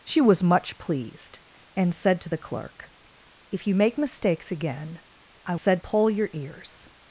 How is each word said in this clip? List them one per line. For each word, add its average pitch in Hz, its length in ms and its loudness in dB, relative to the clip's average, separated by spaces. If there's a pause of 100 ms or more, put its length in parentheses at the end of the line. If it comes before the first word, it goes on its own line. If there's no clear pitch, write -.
She - 180 2
was 208 220 6
much 180 340 2
pleased, - 600 -8 (360)
and 180 180 2
said 185 280 2
to - 80 -10
the 160 100 -4
clerk," - 540 -10 (600)
If 190 160 -4
you 196 80 2
make 214 220 4
mistakes 220 540 -2
again, 156 500 -6 (440)
I 175 100 -4
said 180 280 2
pull 214 280 2
your 208 220 -2
ears." - 560 -12 (220)